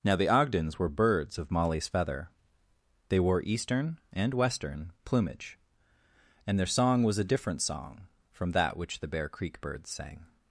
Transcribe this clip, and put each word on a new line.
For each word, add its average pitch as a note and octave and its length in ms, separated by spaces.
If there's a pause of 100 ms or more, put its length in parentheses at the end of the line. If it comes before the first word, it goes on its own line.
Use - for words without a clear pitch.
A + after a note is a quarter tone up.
Now G2 120
the F2+ 140
Ogdens G2+ 500
were F2 100
birds E2 480
of F2+ 140
Molly's E2 360
feather. D2+ 420 (800)
They F#2+ 100
wore F#2 240
Eastern, B2+ 560 (120)
and A2 220
Western, E2+ 600 (120)
plumage, - 540 (880)
and G2+ 100
their F#2+ 80
song B2 380
was G#2+ 140
a G#2+ 60
different G2 380
song - 460 (240)
from F2+ 200
that E2+ 260
which E2+ 220
the D#2+ 80
Bear D2+ 220
Creek - 320
birds C#2+ 280
sang. D2+ 360 (240)